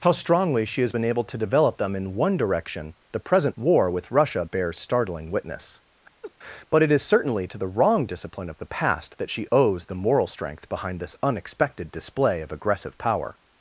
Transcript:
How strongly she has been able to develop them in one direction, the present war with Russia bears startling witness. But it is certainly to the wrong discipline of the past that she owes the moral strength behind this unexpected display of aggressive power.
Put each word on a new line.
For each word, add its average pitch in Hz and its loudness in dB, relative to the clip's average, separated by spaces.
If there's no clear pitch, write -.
How 175 6
strongly 165 2
she 127 -4
has 120 0
been 113 -2
able 117 0
to - -10
develop 113 2
them 98 -2
in 95 -6
one 175 0
direction, 87 -2
the 110 -6
present 147 2
war 117 4
with 90 -4
Russia 131 2
bears 85 -4
startling 87 -4
witness. - -6
But 156 6
it 151 6
is 143 6
certainly 113 2
to 92 -10
the 95 -4
wrong 151 4
discipline 87 -10
of 80 -10
the 85 -10
past - -2
that 95 -4
she - -6
owes 107 4
the 95 -10
moral 104 2
strength 76 -10
behind 92 -6
this 87 -8
unexpected 131 -2
display 95 -2
of 76 -10
aggressive 98 -2
power. 101 -2